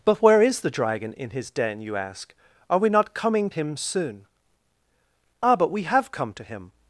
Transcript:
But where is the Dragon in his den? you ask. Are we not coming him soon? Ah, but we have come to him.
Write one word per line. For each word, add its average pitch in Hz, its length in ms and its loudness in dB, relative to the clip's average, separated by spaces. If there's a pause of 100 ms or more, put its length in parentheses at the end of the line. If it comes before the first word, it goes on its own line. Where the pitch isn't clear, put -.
But 208 180 2
where 214 200 8
is 247 200 2
the 151 100 -2
Dragon 110 420 -4
in 131 180 -10
his 127 180 -8
den? 110 320 -2
you 107 140 -8
ask. 95 380 -8 (360)
Are 180 100 2
we 214 100 2
not 214 240 2
coming 214 360 -2
him 151 280 -6
soon? 131 460 -8 (1200)
Ah, 247 140 4
but 175 160 0
we 208 120 -4
have 240 280 0
come 117 220 -6
to 113 100 -16
him. 98 280 -14 (180)